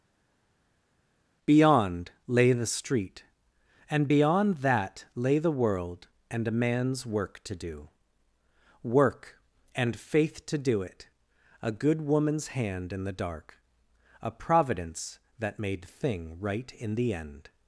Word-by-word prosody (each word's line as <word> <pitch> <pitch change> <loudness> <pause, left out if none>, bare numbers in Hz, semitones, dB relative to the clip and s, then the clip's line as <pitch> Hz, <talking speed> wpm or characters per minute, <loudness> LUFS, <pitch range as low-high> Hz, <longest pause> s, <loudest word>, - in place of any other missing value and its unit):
Beyond 135 - +6 0.2
lay 125 0 +6
the 120 -2 -1
Street, 105 -3 -2 0.6
and 150 -2 +1
beyond 160 +7 +4
that 125 -8 0
lay 130 +5 +2
the 170 +1 +2
world 95 - -2 0.2
and 115 -1 -4
a - - 0
man's 125 +2 0
work 105 -4 -4
to 105 - -8
do. 80 -4 -11 0.9
Work, 130 +1 +2 0.4
and 120 -4 0
faith 155 +7 0
to 155 - -2
do 125 -8 0
it, 90 - -14 0.5
a 115 - -1
good 150 +9 +1
woman's 150 0 +1
hand 95 -7 -5
in 95 -1 -6
the 100 - -5
dark, 85 -4 -9 0.6
a - - -5
Providence 115 - 0 0.2
that 105 -1 -5
made 95 -3 -5
thing 80 -2 -6
right 105 +5 -5
in 110 -2 -6
the 120 -2 0
end. 75 -5 -12
120 Hz, 130 wpm, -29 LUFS, 95-145 Hz, 0.9 s, Beyond